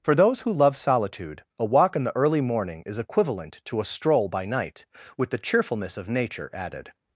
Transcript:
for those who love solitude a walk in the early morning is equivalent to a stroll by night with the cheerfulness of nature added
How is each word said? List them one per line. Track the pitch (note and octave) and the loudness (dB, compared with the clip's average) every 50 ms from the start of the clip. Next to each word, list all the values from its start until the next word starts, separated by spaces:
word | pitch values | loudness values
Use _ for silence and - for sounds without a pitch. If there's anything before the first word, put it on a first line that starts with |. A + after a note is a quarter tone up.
| _ | _
for | - D3 | 4 6
those | D3 F#3 A3 C4 - | 6 6 6 4 2
who | - A#3+ G3+ | -2 -2 2
love | D3 C#3+ C#3+ C#3 | 6 4 4 4
solitude | - - C#3+ C3 A#2+ G#2 G2 - - F2+ D#2 D#2 - _ _ _ - | 2 0 2 2 2 2 -2 -6 -10 -10 -10 -12 -14 _ _ _ -4
a | A#2 | -2
walk | G#2 A#2 C#3 F3 F#3+ - | 4 4 4 4 4 2
in | D#3 B2+ | -2 -2
the | A#2+ - | -2 0
early | B2+ C#3 D3+ D#3+ D3+ | 2 2 2 2 2
morning | C3+ A#2+ A#2 A2+ G2 F2+ E2 D#2+ - | 0 0 0 -2 -2 -4 -8 -10 -10
is | - G#2 | -8 -8
equivalent | A2 A2+ - - G#3+ G#3 D3+ A2 F#2 D#2+ D#2+ - - _ | -8 -8 -2 0 0 2 2 -2 -6 -8 -12 -14 -16 _
to | - B2 G#2+ | -4 -4 -4
a | G#2+ | -2
stroll | - - - - D#3 D#3 B2+ G#2 F#2+ | -4 -6 -2 2 2 2 2 2 0
by | - F#2+ F#2+ | -4 -6 -4
night | G2+ B2 C3 G2 - _ - - _ _ - - - - | -4 -4 -4 -4 -6 _ -18 -20 _ _ -20 -20 -18 -4
with | - C3 - | -4 -2 -2
the | - | -2
cheerfulness | A#2+ - - - A#3 A3 - A#2+ G#2+ G2 F2 - | -6 -2 0 0 0 2 0 -4 -4 -4 -6 -8
of | G#2+ F#2+ G#2 | -10 -6 -4
nature | A#2 B2+ B2 A2+ - - D2+ - | -2 -2 -2 -4 -6 -10 -10 -10
added | - F#2+ F#2 E2 - C#2 - - _ _ _ _ _ | -8 -8 -8 -8 -10 -12 -14 -16 _ _ _ _ _